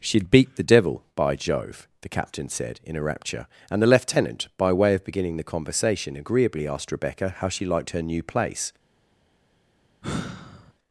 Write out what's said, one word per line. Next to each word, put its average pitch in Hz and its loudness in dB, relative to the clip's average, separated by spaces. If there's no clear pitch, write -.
"She'd 98 2
beat 135 8
the 101 -2
devil, 87 6
by 71 0
Jove!" 65 -4
the - -12
Captain - -6
said, 60 -8
in 80 -10
a 76 -4
rapture; 73 -6
and 101 2
the 113 6
Lieutenant, 120 2
by 92 2
way 101 4
of 92 -6
beginning 87 -4
the 80 -6
conversation, 87 -4
agreeably 80 0
asked 71 -6
Rebecca 76 -4
how 92 -4
she 92 -6
liked 85 -2
her 87 -2
new 82 -4
place. - -4